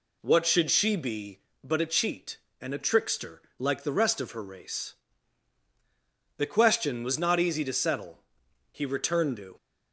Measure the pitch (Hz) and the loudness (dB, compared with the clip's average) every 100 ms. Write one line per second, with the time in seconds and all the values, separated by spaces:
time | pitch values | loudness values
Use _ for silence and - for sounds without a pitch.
0 | _ _ 117 165 165 175 151 - 214 202 | _ _ 4 4 6 2 4 2 2 0
1 | 131 110 101 92 _ _ 131 156 160 - | -2 -4 -8 -12 _ _ -4 -2 0 0
2 | 220 107 - - _ _ 131 139 - 226 | 0 -4 -12 -16 _ _ -8 -4 2 2
3 | 220 - 87 82 _ _ 135 139 151 147 | 2 -6 -8 -14 _ _ -2 0 -2 2
4 | 220 - 120 113 98 95 87 - - - | 2 0 -6 -6 -10 -12 -10 -8 -10 -14
5 | _ _ _ _ _ _ _ _ _ _ | _ _ _ _ _ _ _ _ _ _
6 | _ _ _ - 147 196 226 208 147 120 | _ _ _ -4 0 6 6 4 0 -2
7 | 123 135 170 175 175 151 135 127 170 131 | -2 0 2 2 2 0 -2 0 0 -2
8 | 92 82 _ _ _ _ _ - 139 131 | -6 -14 _ _ _ _ _ -6 -4 -2
9 | - 170 156 110 95 92 _ _ _ | 0 0 0 -2 -8 -18 _ _ _